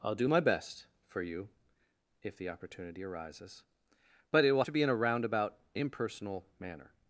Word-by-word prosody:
I'll 105 +1 -1
do 125 +3 +2
my 165 +4 +7
best 175 - 0 0.2
for - - -5
you, 85 +4 -8 0.7
if - - -9
the 95 - -8
opportunity 90 +1 -11
arises, 80 -5 -11 0.7
but 155 -1 +8
it 135 - +7
will 135 -1 +5
to - - -8
be 150 - +3
in 145 - +4
a 125 - +4
roundabout, 115 -2 +1 0.2
impersonal 105 -8 -5
manner." 85 -8 -13
105 Hz, 170 wpm, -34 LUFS, 90-125 Hz, 0.7 s, but